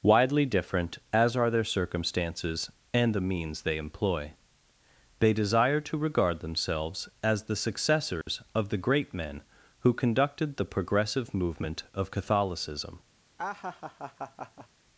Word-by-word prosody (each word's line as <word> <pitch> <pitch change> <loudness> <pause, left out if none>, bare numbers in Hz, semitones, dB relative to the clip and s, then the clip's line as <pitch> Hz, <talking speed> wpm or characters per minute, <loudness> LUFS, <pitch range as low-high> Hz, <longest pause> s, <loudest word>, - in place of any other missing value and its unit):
Widely 130 +7 +6
different 90 -5 -1 0.2
as 115 +2 +5
are 120 -2 +3
their 115 -1 +3
circumstances 85 -4 -2 0.2
and 120 -2 +4
the 100 - 0
means 85 -4 -3
they 80 - 0
employ, 75 -1 -3 0.9
they 110 -1 +6
desire 115 +7 +4
to 150 +1 -5
regard 150 - +1
themselves 80 +2 -2
as 110 -2 +2
the 110 0 -3
successors 115 - 0
of 110 -2 0
the 105 - -1
great 135 +9 +1
men 75 -5 -7 0.4
who 125 - +6
conducted 140 +5 +1
the - - 0
progressive 105 +6 0
movement 80 -3 -3
of 95 0 -3
Catholicism. 95 -7 -2
100 Hz, 120 wpm, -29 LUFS, 85-120 Hz, 0.9 s, Widely